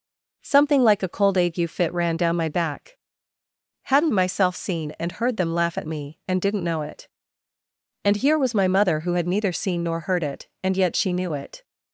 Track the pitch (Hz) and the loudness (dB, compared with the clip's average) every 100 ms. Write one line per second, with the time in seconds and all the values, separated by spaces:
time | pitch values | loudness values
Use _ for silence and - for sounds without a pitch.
0 | _ _ _ _ - 285 294 277 240 208 | _ _ _ _ 2 4 4 4 4 4
1 | 185 - 202 185 175 170 170 - 175 175 | -2 0 2 4 0 0 -4 0 -2 0
2 | 170 165 170 170 160 175 165 143 - _ | -2 0 0 2 0 -2 -2 -6 -14 _
3 | _ _ _ _ _ _ _ _ - 277 | _ _ _ _ _ _ _ _ 0 2
4 | 320 202 185 - 185 - - 170 151 - | 2 2 0 2 0 0 -4 -4 -4 -6
5 | 170 - 240 226 165 165 170 - - 156 | -8 -2 -4 0 -2 0 -2 -2 -6 -6
6 | 143 - - 185 196 202 170 165 151 - | -8 -10 -4 0 0 -2 -2 -4 -4 -10
7 | - _ _ _ _ _ _ _ _ _ | -20 _ _ _ _ _ _ _ _ _
8 | 202 202 269 311 262 214 190 190 196 156 | 0 2 2 2 2 2 2 2 2 0
9 | 170 175 170 190 202 170 185 175 170 165 | 0 -2 0 0 0 -2 -2 -2 -2 -4
10 | 165 180 151 139 - _ 190 185 180 - | -2 -2 -2 -6 -14 _ -2 0 0 0
11 | 185 180 185 147 - - _ _ _ | -2 -2 -2 -4 -8 -16 _ _ _